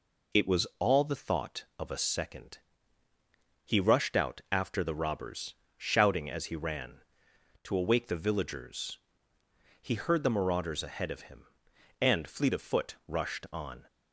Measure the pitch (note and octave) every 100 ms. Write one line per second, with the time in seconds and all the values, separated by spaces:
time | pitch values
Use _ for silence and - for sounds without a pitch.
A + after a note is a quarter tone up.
0 | _ _ _ G#2 F#2+ F#2 A2 _ G2+ C#3
1 | D3 C#3+ - E2 A1+ - - - D2+ D2
2 | - - D#2 - - - _ _ _ _
3 | _ _ _ _ _ _ - G#2 F#2 C3
4 | - G2 C#2 - _ G2 F#2+ - D#2+ D#2
5 | D#2+ D2 A#1 - - - _ _ - A#2
6 | G#2+ F2 D2 D#2+ - D#2+ D#2+ D#2 B1 -
7 | _ _ _ _ _ _ - F#2+ F2+ A#2+
8 | - E2+ G2 G#2 E2+ C2+ B1 - - -
9 | _ _ _ _ _ _ _ _ - G#2+
10 | - E3 C#3 G#2+ F#2 F2+ E2 D2+ D2 -
11 | E2 D2+ - - - _ _ _ _ _
12 | B2+ F#2+ D#2 - C#3 F2+ - B2 - -
13 | - D#2+ D2+ - - E2 C#2+ B1+ - _
14 | _